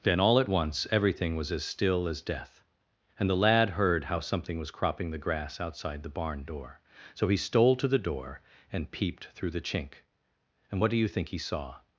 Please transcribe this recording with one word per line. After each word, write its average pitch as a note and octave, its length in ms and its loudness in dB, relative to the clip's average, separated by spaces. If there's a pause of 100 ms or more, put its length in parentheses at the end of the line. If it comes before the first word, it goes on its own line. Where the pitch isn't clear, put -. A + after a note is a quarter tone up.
Then F2+ 160 4
all A2+ 200 6
at B2+ 100 2
once E2 440 0
everything F#2 440 2
was D#2 160 -4
as D#2 140 -4
still F2+ 420 0
as D#2 140 -4
death - 380 -8 (600)
and G2+ 100 2
the F#2 60 4
lad A2 360 4
heard E2+ 340 2
how E2+ 160 -2
something E2+ 360 -4
was D#2 140 -6
cropping E2+ 400 -2
the D#2+ 60 -6
grass D2+ 420 -6
outside D2+ 440 -6
the D#2 60 -10
barn D2+ 360 -6
door, C#2+ 340 -12 (340)
so - 140 0
he G2 80 4
stole A#2+ 400 4
to B2+ 120 -2
the B2+ 120 2
door, C#2 420 -4 (300)
and E2 200 -4
peeped - 420 -4
through F2 180 -4
the E2 100 -4
chink; - 440 -6 (680)
and F#2+ 100 0
what G#2+ 120 4
do A#2 60 0
you A2 120 2
think E2+ 200 -2
he F#2 100 -8
saw? C#2+ 400 -6 (220)